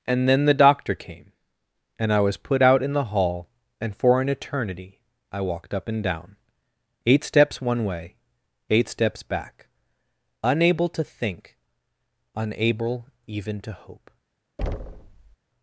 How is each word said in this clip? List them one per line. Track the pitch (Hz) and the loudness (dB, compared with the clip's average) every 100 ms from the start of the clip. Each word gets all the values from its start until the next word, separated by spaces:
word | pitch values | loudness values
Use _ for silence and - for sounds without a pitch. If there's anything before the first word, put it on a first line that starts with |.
| - | -2
And | 127 127 | 0 2
then | 135 | 2
the | 147 | 2
doctor | 139 139 143 - | 6 6 4 -4
came, | 95 - 85 - _ _ _ _ _ _ - | -6 -8 -18 -20 _ _ _ _ _ _ -4
and | 110 | 0
I | 107 | 2
was | 101 98 | 2 -2
put | - 135 | -2 4
out | 127 135 | 6 4
in | 139 | 2
the | 143 | -4
hall, | 117 101 90 87 - _ _ _ | -2 0 0 -2 -12 _ _ _
and | 113 | -8
for | 101 123 127 | 0 4 4
an | 131 | 2
eternity, | 139 - 139 110 90 92 _ _ _ _ | -4 -4 -6 -4 -6 -12 _ _ _ _
I | 101 | -4
walked | 95 85 - | -4 -4 -6
up | 98 - | -8 -4
and | 110 | -4
down, | 98 82 85 - _ _ _ _ _ _ | -2 -4 -10 -20 _ _ _ _ _ _
eight | - 139 | 2 2
steps | - 147 147 - | 4 4 4 2
one | 123 120 | -4 -2
way, | 107 87 82 _ _ _ _ _ _ | -2 -4 -10 _ _ _ _ _ _
eight | 110 120 | 2 2
steps | - 110 - | 0 -2 -2
back, | - 87 - _ _ _ _ _ _ _ _ _ | -8 -8 -8 _ _ _ _ _ _ _ _ _
unable | 120 151 170 170 175 | -2 2 2 2 -2
to | - | -4
think, | 151 _ 113 87 - _ _ _ _ _ _ _ _ | -8 _ -6 -6 -18 _ _ _ _ _ _ _ _
unable | 110 107 - 113 110 117 123 117 _ - | -8 -8 -2 -2 0 -4 -6 -12 _ -10
even | 104 98 104 | -8 -8 -8
to | 110 | -10
hope. | 95 - 90 - _ _ _ _ - - - - - - - - _ _ _ | -14 -16 -20 -20 _ _ _ _ -6 -6 -6 -12 -16 -20 -20 -20 _ _ _